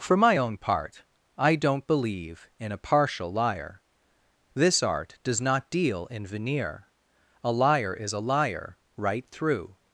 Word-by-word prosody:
For 185 - +4
my 230 -1 +7
own 115 -4 -1
part, - - -3 0.3
I 155 +2 +5
don't 140 -3 0
believe 100 - -2
in 110 -2 -8
a 100 - -7
partial 145 - +1
liar 110 +1 -3 0.7
this 180 +6 +5
art - - -3
does 125 -2 0
not 130 0 0
deal 160 - 0
in 110 -4 -10
veneer; 115 +6 -5 0.6
a 120 - +1
liar 130 -5 +3
is 105 -1 -5
a 105 - -3
liar 135 +3 -1 0.2
right 105 +5 -2
through. 150 -11 -3
125 Hz, 150 wpm, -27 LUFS, 105-145 Hz, 0.7 s, my